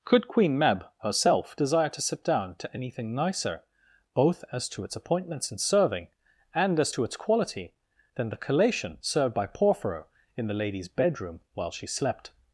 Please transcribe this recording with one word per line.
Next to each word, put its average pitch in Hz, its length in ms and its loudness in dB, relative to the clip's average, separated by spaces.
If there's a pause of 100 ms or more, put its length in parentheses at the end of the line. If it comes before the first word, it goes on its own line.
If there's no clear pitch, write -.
Could - 240 6
Queen 165 300 4
Mab 120 280 2 (180)
herself 107 520 2
desire 151 340 2
to - 120 -10
sit - 220 -6
down 101 360 0
to - 140 -8
anything 120 400 -6
nicer, 131 500 -4 (520)
both 160 360 4
as 123 180 -6
to - 140 -8
its - 120 -10
appointments 165 560 -4
and 107 80 -10
serving, 120 480 2 (480)
and 175 240 2
as 147 120 2
to 131 120 -2
its - 140 -4
quality, 185 560 -2 (420)
than 117 140 -4
the 104 80 -8
collation 143 640 0
served 135 340 0
by 101 140 -2
Porphyro 104 600 0 (300)
in 117 100 -4
the 104 60 -4
lady's 101 360 -4
bedroom 95 500 -2 (140)
while 87 180 -4
she - 160 -12
slept? - 440 -4 (220)